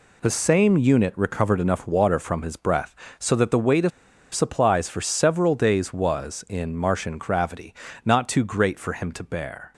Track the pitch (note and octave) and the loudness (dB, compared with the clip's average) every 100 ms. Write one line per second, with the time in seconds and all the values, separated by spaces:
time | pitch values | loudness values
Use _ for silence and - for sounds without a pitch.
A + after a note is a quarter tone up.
0 | _ _ - - - E3 G#3 F3+ B2+ C3+ | _ _ -2 0 2 4 4 4 6 4
1 | F#2+ - G2 - G#2 F#2+ F2+ F2+ - F2 | 4 0 -4 0 0 2 2 0 0 2
2 | G2+ D#2+ - E2+ E2+ D#2+ F#2+ D#2+ - _ | 2 0 -2 -6 -6 -6 -2 -2 -4 _
3 | - - - A#2+ A#2 B2 A2+ D3+ F3 _ | -20 -12 -2 0 2 2 2 2 0 _
4 | _ _ _ - D3 - A#2 F2+ E2 - | _ _ _ -4 -4 2 2 2 -2 -8
5 | - - D3+ E3 F3 C#3+ A2+ G2 F2+ F2+ | -6 0 0 2 0 2 2 2 -2 -2
6 | F#2 D2 C#2+ - - F#2 E2 E2 F2+ F#2+ | -2 -2 -6 -14 -8 -6 -6 -2 -2 -2
7 | E2+ D#2+ - F#2 E2+ F2 D#2+ - - - | -4 -10 -4 -2 -2 -6 -18 -20 -20 -8
8 | A2+ A#2+ B2 C#3 G#2+ G2+ G2 F2+ - F2 | 0 0 2 -2 0 0 0 0 -8 -6
9 | F2+ - F2 E2+ D2 - - | -8 -8 -10 -8 -8 -12 -18